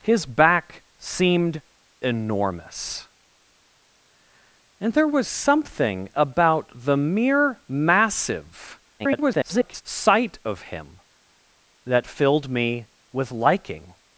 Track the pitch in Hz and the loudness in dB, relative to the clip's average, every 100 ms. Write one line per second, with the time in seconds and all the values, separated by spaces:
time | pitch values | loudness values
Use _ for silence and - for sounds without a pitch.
0 | - 226 143 117 160 175 - - _ _ | 2 0 0 4 4 4 -2 -20 _ _
1 | - - 180 175 170 156 _ _ _ _ | -12 0 2 4 0 -4 _ _ _ _
2 | 131 117 110 104 98 87 82 - - - | -4 -2 -2 0 -2 -4 -12 -12 -10 -12
3 | - _ _ _ _ _ _ _ _ _ | -14 _ _ _ _ _ _ _ _ _
4 | _ _ _ _ _ _ _ _ 220 294 | _ _ _ _ _ _ _ _ -2 2
5 | 311 285 226 - - 294 294 - 120 95 | 2 0 -2 -2 2 2 0 -2 -2 -2
6 | 95 139 147 147 165 160 - 127 127 139 | -6 -2 0 2 2 2 -2 -8 0 0
7 | 147 196 247 277 285 233 - 139 156 185 | 2 0 0 2 0 -2 -6 -2 2 4
8 | 220 - - 90 76 - - - _ _ | 2 -2 -6 -6 -8 -20 -20 -20 _ _
9 | 277 269 285 165 - 214 - - - - | -2 0 0 0 -2 -2 -2 -8 -14 0
10 | - 208 233 - 113 98 - 82 76 87 | 2 2 0 -6 -10 -10 -10 -12 -12 -20
11 | _ _ _ _ _ _ _ _ - 123 | _ _ _ _ _ _ _ _ 0 0
12 | - - 139 151 135 123 120 120 110 _ | 0 0 2 2 0 -2 -2 -4 -10 _
13 | _ 131 131 117 120 190 - 78 85 - | _ -6 -6 0 2 2 -4 -14 -16 -20
14 | _ | _